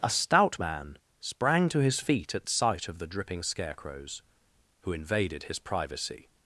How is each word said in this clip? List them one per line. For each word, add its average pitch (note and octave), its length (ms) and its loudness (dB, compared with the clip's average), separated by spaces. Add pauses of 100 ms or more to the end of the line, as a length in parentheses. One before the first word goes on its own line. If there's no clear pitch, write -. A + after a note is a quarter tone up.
A - 60 2
stout - 500 4
man D2 400 -6 (220)
sprang E3 500 2
to D#3 100 2
his C3+ 200 4
feet - 380 0
at - 160 -6
sight - 360 2
of E2 120 -10
the E2+ 80 -6
dripping F2+ 360 -6
scarecrows D2 760 -8 (600)
who F#2 120 -4
invaded D#2+ 520 -2
his - 140 -8
privacy. - 720 -6 (160)